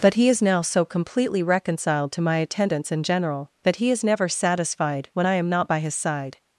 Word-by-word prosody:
But 200 0 +6
he 240 +2 +5
is 245 -3 +3
now 190 -4 +3
so 175 +2 +2
completely 190 +4 -2
reconciled 165 -5 0
to 170 - -4
my 160 -1 +1
attendance 160 -1 -1
in 155 -1 -2
general 150 -5 -2
that 185 -1 +2
he 240 +6 +1
is 240 -2 0
never 215 -3 +2
satisfied 165 -5 -1
when 180 0 0
I 190 - +3
am 175 -2 0
not 175 -1 0
by 160 -1 +1
his 155 -1 -4
side. 145 -5 -4
175 Hz, 220 wpm, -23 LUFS, 155-190 Hz, -, But